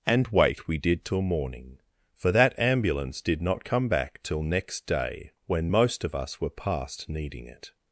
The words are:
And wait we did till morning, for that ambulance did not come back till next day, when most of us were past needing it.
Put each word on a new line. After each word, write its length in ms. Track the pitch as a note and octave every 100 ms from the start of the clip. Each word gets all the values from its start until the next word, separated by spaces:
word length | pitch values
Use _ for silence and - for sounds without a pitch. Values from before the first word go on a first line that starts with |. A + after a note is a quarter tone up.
And 220 | - A#2+ A#2+
wait 380 | G2 D2+ C#2 -
we 100 | D#2+
did 280 | E2+ E2+
till 160 | - F#2+
morning, 580 | F#2+ E2 C2 B1 C2 C2 _ _ _
for 160 | _ -
that 260 | A2 B2+ -
ambulance 640 | A#2+ C3 G#2 C#2 C2+ D2
did 200 | - D#2+
not 240 | F2 F#2
come 240 | - B2 B2+
back 320 | D2+ C2 -
till 200 | - D#2
next 440 | D#2 F2+ - - -
day, 460 | D2+ B1 B1 - _ -
when 260 | E2+ E2
most 340 | G2+ B2 -
of 100 | D#2+
us 260 | C#2+ C2 -
were 100 | D2+
past 580 | - G2+ E2 C2+ - -
needing 380 | D#2 D2 B1+ A#1+
it. 260 | B1 - _ _